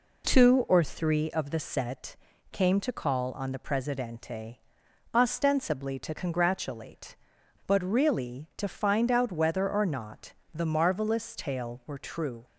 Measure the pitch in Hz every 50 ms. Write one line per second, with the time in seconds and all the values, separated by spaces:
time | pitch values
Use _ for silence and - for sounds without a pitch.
0 | _ _ _ _ - - - 254 247 247 254 262 - - 185 175 160 - - -
1 | 165 156 156 151 151 160 - 160 139 143 156 156 - - - - 123 120 131 _
2 | - - - _ _ _ _ _ _ - - - 190 180 185 202 - - - -
3 | - 156 131 127 123 127 - - 135 135 131 131 - - 147 135 127 147 139 135
4 | 123 117 117 113 - - 120 110 110 113 117 _ _ _ _ _ _ _ _ _
5 | _ - - 233 247 233 - - - 277 285 277 - - 151 131 135 135 135 131
6 | - - 160 - - 175 156 170 175 175 190 - - - 120 113 113 - - _
7 | - - - _ _ _ _ _ _ _ _ _ _ - 196 196 175 180 202 247
8 | 294 311 233 147 123 123 123 131 156 _ _ - - - - - - 202 202 220
9 | 233 233 247 240 247 233 185 151 160 160 160 190 196 196 - 208 208 180 143 127
10 | 110 107 113 _ - - - _ _ _ - 151 170 160 156 156 165 180 185 190
11 | 214 214 220 226 - - - - - - 135 127 120 117 120 123 _ - 143 139
12 | - - - - 160 139 120 113 117 _ _